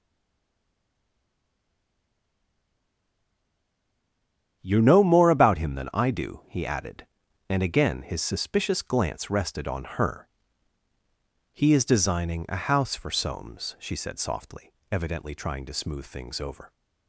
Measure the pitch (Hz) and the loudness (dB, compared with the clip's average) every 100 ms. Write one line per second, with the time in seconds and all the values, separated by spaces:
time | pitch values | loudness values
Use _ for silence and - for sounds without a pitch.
0 | _ _ _ _ _ _ _ _ _ _ | _ _ _ _ _ _ _ _ _ _
1 | _ _ _ _ _ _ _ _ _ _ | _ _ _ _ _ _ _ _ _ _
2 | _ _ _ _ _ _ _ _ _ _ | _ _ _ _ _ _ _ _ _ _
3 | _ _ _ _ _ _ _ _ _ _ | _ _ _ _ _ _ _ _ _ _
4 | _ _ _ _ _ _ 95 104 113 185 | _ _ _ _ _ _ 0 4 8 8
5 | 190 170 170 147 123 82 78 67 67 - | 8 6 6 6 6 4 -2 -4 -4 -2
6 | 127 92 57 50 _ 90 71 71 57 - | 0 -2 -6 -8 _ -6 -4 -6 -8 -16
7 | - _ _ _ _ 95 92 143 135 65 | -20 _ _ _ _ 0 2 2 2 0
8 | - 82 - 95 - 202 - 185 - 127 | -6 -6 -4 -6 -2 -2 -2 -4 0 0
9 | 85 - - 101 92 - 71 65 65 - | 0 -4 -2 -2 -2 -6 -6 -8 -8 -2
10 | 107 - - _ _ _ _ _ _ _ | -2 -2 -18 _ _ _ _ _ _ _
11 | _ _ _ _ _ - 147 147 - 117 | _ _ _ _ _ 0 4 4 6 4
12 | 92 87 85 85 82 92 - 143 123 - | 4 0 -2 -4 -6 -6 0 0 0 -6
13 | 78 - 78 50 55 - - - - - | -6 -4 -4 -6 -12 -12 -14 -14 -8 -6
14 | - - - 55 - - - _ _ 92 | -6 -8 -6 -6 -8 -20 -20 _ _ -4
15 | 82 80 73 73 85 69 67 69 - 71 | -2 -6 -8 -8 -6 -6 -8 -8 -6 -8
16 | 67 - 62 - 69 67 - _ _ _ | -10 -12 -10 -8 -8 -10 -20 _ _ _